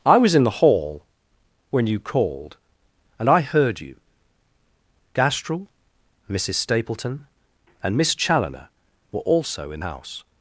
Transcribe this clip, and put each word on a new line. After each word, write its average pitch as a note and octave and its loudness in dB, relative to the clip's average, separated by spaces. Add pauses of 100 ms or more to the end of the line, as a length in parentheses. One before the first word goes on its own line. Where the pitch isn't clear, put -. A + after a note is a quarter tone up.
"I E3 8
was A3+ 4
in C3+ 6
the G#2+ -2
hall D#2 2 (640)
when B2 0
you A2 -2
called, D2+ -4 (640)
and A#2 0
I E3+ 4
heard C3+ 0
you. C2+ -16 (1160)
Gastrell, D#3+ -2 (600)
Missus G2 -4
Stapleton, A#2 -4 (560)
and F#2+ -2
Miss D#3 0
Challoner D#2 -2 (420)
were - -6
also D3+ -2
in D#2 -10
house. D2 -12 (160)